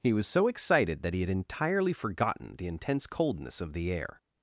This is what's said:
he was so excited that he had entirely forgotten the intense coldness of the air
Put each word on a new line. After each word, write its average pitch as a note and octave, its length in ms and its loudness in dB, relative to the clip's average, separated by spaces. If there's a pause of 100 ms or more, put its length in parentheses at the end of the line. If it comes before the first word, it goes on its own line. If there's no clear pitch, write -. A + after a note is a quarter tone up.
he A#2+ 100 6
was G#2+ 120 4
so G3 220 4
excited G#2+ 560 2
that F2 100 0
he F#2 80 0
had F2+ 80 0
entirely E3+ 640 0
forgotten - 640 -2
the F2 120 -8
intense C3+ 380 -2
coldness E2 540 -2
of D#2+ 140 -6
the E2+ 180 -2
air D2+ 300 -6 (220)